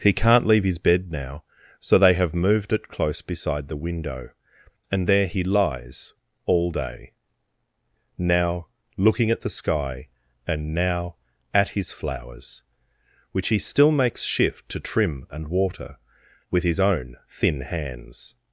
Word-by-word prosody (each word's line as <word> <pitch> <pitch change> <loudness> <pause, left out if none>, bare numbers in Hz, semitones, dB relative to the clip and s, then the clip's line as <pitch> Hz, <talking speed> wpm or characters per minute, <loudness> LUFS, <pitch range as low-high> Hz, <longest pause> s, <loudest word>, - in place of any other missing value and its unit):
He 100 - +5
can't 115 +3 +5
leave 110 -2 +6
his 95 -3 0
bed 90 +1 +2
now, 70 -2 -7 0.4
so - - +5
they 95 -2 +7
have 90 -3 0
moved 105 +5 +1
it 110 - -1
close 75 - -2
beside 75 -2 -3
the 75 - -6
window, 80 -4 -6 0.6
and 95 -2 0
there 100 0 +5
he 90 +1 -2
lies, 75 -11 -1 0.3
all 85 -1 +2
day: 85 - -6 1.1
now 85 -1 +1 0.3
looking 110 +3 +3
at 115 - +1
the - - -3
sky, 70 -5 -2 0.4
and 75 -1 -3
now 85 0 -1 0.4
at 100 0 +4
his 95 -5 -2
flowers, - - -7 0.7
which 95 -1 -1
he 110 -2 +3
still 145 +7 +5
makes 130 -6 +1
shift - - +1
to - - -4
trim 70 -5 -1
and 75 +1 -8
water, 95 +1 -2 0.5
with 90 -1 +1
his 85 +1 +1
own 80 -12 +1
thin 70 - 0
hands. 65 -5 -7
85 Hz, 145 wpm, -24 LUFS, 75-95 Hz, 1.1 s, they